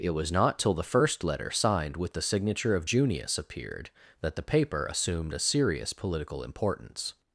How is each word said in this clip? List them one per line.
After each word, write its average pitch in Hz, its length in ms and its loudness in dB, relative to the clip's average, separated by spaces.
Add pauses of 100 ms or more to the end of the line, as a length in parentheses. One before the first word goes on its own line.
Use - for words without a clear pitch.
It 87 140 0
was 78 160 0
not 92 260 4
till 104 160 4
the 80 80 0
first - 420 2
letter 73 280 -2
signed 82 440 2
with 87 180 -4
the 82 100 -2
signature 104 500 0
of 85 140 0
Junius 117 520 0
appeared 52 520 -10 (320)
that 80 160 -2
the - 40 -4
paper 139 440 2
assumed 80 500 -2
a 73 60 -6
serious 101 560 0
political 76 500 -4
importance. - 720 -4 (200)